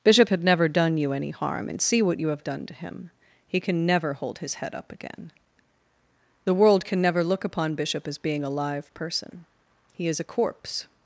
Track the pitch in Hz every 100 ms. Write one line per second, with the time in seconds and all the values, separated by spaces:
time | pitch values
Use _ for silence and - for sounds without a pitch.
0 | - 226 233 185 180 170 165 156 165 160
1 | 143 139 143 - 147 - - - - 233
2 | 196 - 156 147 - 139 127 139 170 -
3 | 180 _ _ _ _ 185 190 170 170 180
4 | 156 139 127 - 139 - - - - -
5 | - - 165 _ _ _ _ _ _ _
6 | _ _ _ _ - 185 214 196 - 185
7 | 180 170 170 190 - - 160 147 151 151
8 | 147 143 160 147 143 143 143 143 - -
9 | 160 - - 180 165 _ _ _ _ -
10 | 170 156 165 - 220 - - - - _